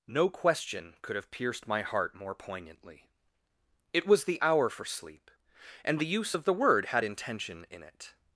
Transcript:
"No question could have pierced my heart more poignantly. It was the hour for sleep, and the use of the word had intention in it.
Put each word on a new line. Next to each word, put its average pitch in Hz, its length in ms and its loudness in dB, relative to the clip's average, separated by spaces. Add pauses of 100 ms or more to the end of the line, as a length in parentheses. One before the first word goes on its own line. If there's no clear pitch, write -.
"No 151 220 2
question 101 720 0
could 107 140 -6
have 101 160 -6
pierced 123 360 -4
my 107 140 0
heart 95 340 -2
more 98 200 -8
poignantly. 85 720 -14 (840)
It 170 140 2
was 202 160 8
the - 180 -2
hour 151 280 4
for - 160 -8
sleep, - 440 -12 (540)
and 151 160 0
the 156 60 0
use 202 300 -2
of 165 120 -2
the 196 80 6
word 185 340 4
had 120 180 2
intention 104 680 -6
in 85 140 -14
it. - 320 -18 (200)